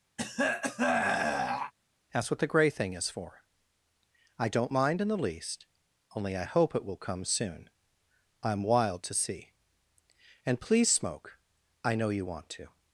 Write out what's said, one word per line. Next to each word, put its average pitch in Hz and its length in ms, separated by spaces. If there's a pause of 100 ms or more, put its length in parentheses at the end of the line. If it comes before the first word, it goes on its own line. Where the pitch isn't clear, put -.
(2000)
That's 120 180
what 151 100
the 151 60
grey 156 240
thing 98 220
is 87 180
for. - 340 (920)
I 117 100
don't 120 240
mind 143 320
in 202 80
the 196 160
least; - 420 (480)
only 98 220
I 90 80
hope 160 320
it 120 80
will 95 240
come 92 160
soon. - 440 (760)
I'm 104 180
wild 104 420
to 101 100
see. - 380 (920)
And 127 160
please 233 280
smoke. - 500 (440)
I 113 140
know 110 140
you 101 140
want 85 280 (100)
to." 76 80 (240)